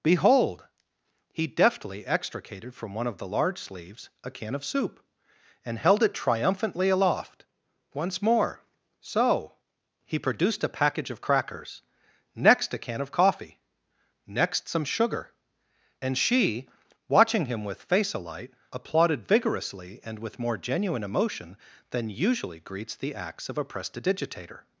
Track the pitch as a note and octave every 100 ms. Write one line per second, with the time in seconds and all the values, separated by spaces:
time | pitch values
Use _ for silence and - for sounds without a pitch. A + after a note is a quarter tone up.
0 | D3+ F3 F#3 C4+ C#3+ F2 - _ _ _
1 | _ _ _ - D#3+ - G#3+ - F#2+ F#2+
2 | G#2 E3+ - G#2 - G2 A#2 - G#2+ G2+
3 | B2 G2 F#2+ G#2+ E3 F#3 - F#2 E2+ G#2+
4 | - _ - - G#2+ C#3 - C#4 A3+ -
5 | _ _ _ _ _ _ B2 A2+ E3 G3+
6 | A3 - - A2+ C3+ F#3+ A3 E3+ F#3+ F#3+
7 | F#3+ G2+ - _ - _ _ _ _ C#3+
8 | F3+ F#3 G#3 A#3 B2+ - _ _ _ _
9 | - G#3+ B3 C3+ D#2+ _ _ _ _ _
10 | _ D3+ C#3 G#2+ G3+ - C3+ - D3 -
11 | C3 A#2 - C#3 - G2 - - _ _
12 | _ _ _ A2+ E3 B3 - A#2+ - A#2
13 | C#3 - F#3+ - D#2+ _ _ _ _ _
14 | _ _ - G#2+ D#3+ - - E3 D3 -
15 | A3+ A#2+ - _ _ _ _ _ _ _
16 | C3 C3 - B3+ F3+ G#2+ C3 _ _ _
17 | _ C#3+ A3 G#3+ B2+ A2+ G#2 F#2+ - F#3+
18 | G#3 G#2 E2+ D#2+ A#2+ _ _ B2+ - D#3
19 | E3+ C#3 G2+ A3+ A#3 G#2 - F#2+ F2+ G#2+
20 | A2+ G#2+ G#2+ - A#2 A2 - D3+ G3+ B2+
21 | G2+ A#2+ A3+ - - G2 - - _ B2
22 | A2 G2+ G3+ A#3+ F#2 E2 - F#2+ G#2+ -
23 | D3 A2 E2+ - - B2+ C#3 G2+ - B2
24 | C#3+ F#3+ - - E2+ - _ _